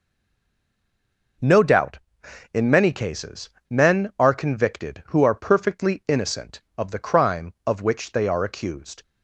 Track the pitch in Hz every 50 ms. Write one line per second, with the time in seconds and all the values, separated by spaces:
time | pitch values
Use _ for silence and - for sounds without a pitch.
0 | _ _ _ _ _ _ _ _ _ _ _ _ _ _ _ _ _ _ _ _
1 | _ _ _ _ _ _ _ _ 127 135 170 214 202 143 127 95 71 69 - -
2 | _ _ _ _ - - - - - _ - 113 113 120 135 175 202 180 - -
3 | 113 90 76 - - - - - - - _ _ _ _ 123 123 147 165 185 196
4 | 196 214 _ - 123 135 131 - - 147 131 110 120 107 - - 87 76 69 -
5 | - - - 151 139 120 110 _ - - 202 190 - 208 190 - 190 190 190 -
6 | _ - 151 127 98 - - - 60 - - - _ _ _ - 107 95 98 98
7 | - - - 170 143 107 90 82 82 87 _ _ _ - 110 98 98 110 113 -
8 | - - - 120 107 98 87 87 95 101 - - - 92 78 69 67 - - -
9 | _ _ _ _